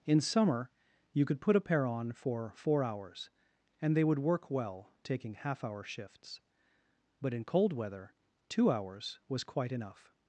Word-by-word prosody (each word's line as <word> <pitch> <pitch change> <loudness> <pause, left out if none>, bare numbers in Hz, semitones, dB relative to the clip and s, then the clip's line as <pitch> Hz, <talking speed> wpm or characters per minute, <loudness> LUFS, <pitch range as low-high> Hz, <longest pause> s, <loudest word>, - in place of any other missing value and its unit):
In 155 0 +7
summer 150 - +3 0.4
you 145 -2 +4
could 145 -1 -2
put 210 0 +6
a - - +3
pair 160 -7 +2
on 115 -1 -3
for 115 -4 -4
four 150 -3 +2
hours, 100 -7 -7 0.5
and 155 0 +3
they 160 - +6
would 155 -2 +4
work 170 +4 +1
well, 105 -8 -4
taking 125 -5 -4
half 140 +6 -5
hour 105 -4 -6
shifts; - - -11 0.8
but 135 -3 -1
in 120 -1 -4
cold 180 - +4
weather 105 - -7 0.4
two 230 0 +5
hours 100 +1 -5
was 130 -2 -2
quite 130 -3 -3
enough. 110 -6 -9
130 Hz, 170 wpm, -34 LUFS, 110-155 Hz, 0.8 s, In